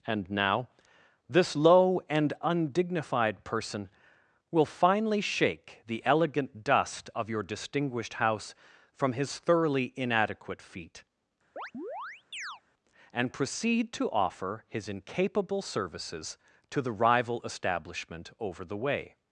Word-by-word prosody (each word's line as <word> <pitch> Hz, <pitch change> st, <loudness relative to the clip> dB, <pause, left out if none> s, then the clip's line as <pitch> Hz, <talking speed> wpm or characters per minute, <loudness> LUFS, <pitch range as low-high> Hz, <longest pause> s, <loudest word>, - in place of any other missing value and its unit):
And 105 Hz, -4 st, -3 dB
now 100 Hz, +4 st, +2 dB, 0.6 s
this 175 Hz, -1 st, +4 dB
low 180 Hz, +4 st, +8 dB
and 150 Hz, -1 st, +2 dB
undignified 160 Hz, -, 0 dB
person 110 Hz, -3 st, -5 dB, 0.6 s
will 155 Hz, -3 st, +5 dB
finally 205 Hz, +6 st, +3 dB
shake 185 Hz, -, 0 dB
the 115 Hz, -1 st, -6 dB
elegant 145 Hz, -8 st, +2 dB
dust -, -, +2 dB
of -, -, -4 dB
your 110 Hz, -2 st, -2 dB
distinguished 120 Hz, +1 st, -4 dB
house 110 Hz, -3 st, 0 dB, 0.4 s
from 135 Hz, -2 st, 0 dB
his 140 Hz, +1 st, -3 dB
thoroughly 155 Hz, -7 st, +2 dB
inadequate 110 Hz, -6 st, -1 dB
feet, -, -, -16 dB, 2.1 s
and 120 Hz, +3 st, -1 dB
proceed 230 Hz, -, 0 dB
to 255 Hz, -, -2 dB
offer 105 Hz, +5 st, -2 dB
his 110 Hz, -2 st, -7 dB
incapable 190 Hz, -, -2 dB
services 195 Hz, -, -6 dB, 0.3 s
to 145 Hz, -, -1 dB
the 125 Hz, -3 st, -4 dB
rival 120 Hz, +1 st, +3 dB
establishment -, -, -5 dB
over -, -, -7 dB
the 105 Hz, -, -8 dB
way. -, -, -3 dB
130 Hz, 110 wpm, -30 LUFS, 110-170 Hz, 2.1 s, low